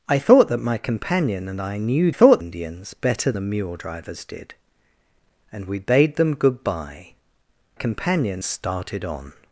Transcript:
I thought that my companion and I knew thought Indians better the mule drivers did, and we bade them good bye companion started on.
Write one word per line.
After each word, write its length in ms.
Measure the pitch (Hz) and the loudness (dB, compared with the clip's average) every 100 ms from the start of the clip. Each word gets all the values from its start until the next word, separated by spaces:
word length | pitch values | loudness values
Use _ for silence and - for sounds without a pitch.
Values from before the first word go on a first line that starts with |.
| - | 0
I 120 | 139 | 0
thought 320 | - 269 - | 8 8 8
that 120 | 120 | 0
my 160 | 117 117 | -2 -2
companion 680 | - 110 - 180 143 95 92 | -2 -4 0 0 0 -2 -6
and 140 | 95 | -6
I 160 | 98 104 | -4 -4
knew 340 | 110 139 175 | -2 2 0
thought 320 | - 254 247 | 6 8 8
Indians 560 | 87 85 82 85 92 | 2 -8 -10 -10 -16
better 380 | - 123 117 139 | -4 -2 0 -2
the 80 | 104 | -2
mule 360 | 98 104 92 87 | -4 -4 -4 -6
drivers 480 | 82 82 80 85 | -10 -10 -10 -14
did, 300 | - 85 - - _ _ _ _ _ _ _ _ _ | -14 -16 -16 -20 _ _ _ _ _ _ _ _ _
and 140 | 107 | -12
we 140 | 92 98 | -8 -6
bade 380 | 98 127 151 147 | 0 2 2 2
them 180 | 160 | 0
good 280 | 143 135 127 | 2 0 0
bye 500 | - 85 73 76 - _ _ _ _ _ _ | -6 -6 -10 -16 -20 _ _ _ _ _ _
companion 720 | _ 123 107 175 180 113 92 | _ -6 -4 -2 0 -2 -4
started 600 | - - 95 92 - 101 | -8 -6 -6 -6 -6 -8
on. 300 | 92 73 69 - _ | -6 -8 -12 -20 _